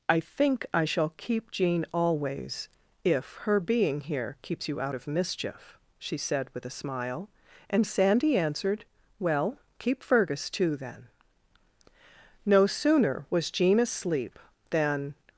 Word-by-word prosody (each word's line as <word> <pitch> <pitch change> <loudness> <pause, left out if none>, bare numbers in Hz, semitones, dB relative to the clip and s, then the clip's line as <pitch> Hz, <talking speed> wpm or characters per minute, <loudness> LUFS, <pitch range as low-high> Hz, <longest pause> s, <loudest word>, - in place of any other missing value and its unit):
I 165 - +6
think 265 - 0
I 165 - +4
shall 155 0 0
keep 225 +6 -4
Jean 175 -3 +1
always 150 - -1 0.3
if - - +1
her 210 -1 +3
being 200 -7 +1
here 140 -3 -4
keeps 170 - -5
you 145 -4 -4
out 135 0 -2
of 130 +2 -8
mischief," 180 +5 -4 0.2
she 165 - -5
said 135 -2 -2
with 125 - -8
a 125 - -8
smile, 135 +7 -6 0.4
and 210 +2 +3
Sandy 210 +8 +4
answered," 195 +7 -1 0.3
Well, 170 - 0 0.2
keep 250 +3 -2
Fergus 190 - +3
too, 165 -6 0
then." 125 -2 -12 1.4
No 195 -1 +8
sooner 245 - +3
was 170 -4 0
Jean 195 +4 +5
asleep 170 - -2 0.3
than 145 -3 0
170 Hz, 135 wpm, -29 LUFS, 145-205 Hz, 1.4 s, No